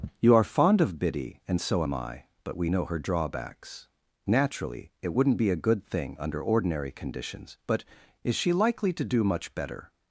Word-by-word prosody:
You 120 0 +9
are 110 - +8
fond 185 - +5
of 90 - +1
Biddy - - -3
and 90 -1 0
so 85 -1 0
am 75 -3 -1
I, 60 -2 -7 0.2
but - - -8
we 85 -1 -1
know 90 +1 +1
her 85 -1 -4
drawbacks. 75 -8 -5 0.4
Naturally, 125 - 0
it - - -3
wouldn't 135 +1 +4
be 110 -4 +2
a 90 - 0
good 110 +3 +1
thing - - -5
under 75 +1 -4
ordinary 85 -12 0
conditions, - - -9
but - - 0 0.4
is 120 - +1
she 175 - +2
likely 210 0 +2
to - - -3
do 120 -3 +2
much 100 -1 -1
better?' - - -8
95 Hz, 190 wpm, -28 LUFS, 80-120 Hz, 0.4 s, You